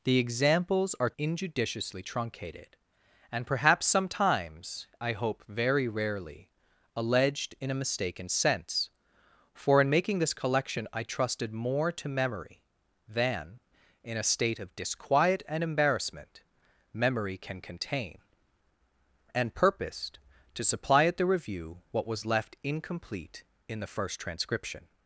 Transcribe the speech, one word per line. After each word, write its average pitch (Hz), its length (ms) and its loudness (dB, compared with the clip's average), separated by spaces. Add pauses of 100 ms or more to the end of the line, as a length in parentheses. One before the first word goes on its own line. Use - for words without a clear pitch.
The 127 140 4
examples 156 800 2
are 120 200 2
injudiciously 147 840 -4
truncated, 85 760 -8 (540)
and 120 160 -4
perhaps 143 380 4
sometimes 120 1000 0 (120)
I 117 140 -2
hope 110 340 -2
very 123 400 2
rarely 104 640 -4 (460)
alleged 123 680 2
in 135 100 -4
a 135 100 -2
mistaken 92 500 -4
sense; - 580 0 (640)
for 139 300 6
in 139 80 2
making 180 280 2
this 160 140 2
collection 127 640 -2
I 113 80 -4
trusted 120 500 -2
more 135 400 0
to - 160 -8
memory, 131 540 -4 (440)
than, 110 540 -2 (420)
in 117 140 -6
a 107 60 -2
state - 360 2
of 98 160 -12
disquiet 160 720 2
and 156 160 -4
embarrassment, 143 800 -2 (500)
memory 110 460 0
can 92 240 -10
contain, 98 600 -8 (1120)
and 120 200 0
purposed - 640 0 (360)
to 120 100 -4
supply 139 400 6
at 175 140 2
the 180 80 2
review 87 640 -2
what 110 160 0
was 110 180 -4
left 110 380 0
incomplete 147 840 -6 (240)
in 107 120 -6
the 101 60 -4
first - 320 -4
transcription. - 680 -6 (200)